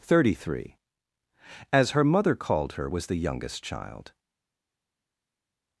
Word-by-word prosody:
Thirty 165 - +4
three - - -8 1.0
as 135 -3 +6
her 150 +1 +4
mother 180 +3 +4
called 75 - -2
her, 70 -2 -6
was 85 +4 -5
the 95 - -3
youngest 80 -7 -5
child. - - -11
100 Hz, 115 wpm, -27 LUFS, -, 1.0 s, as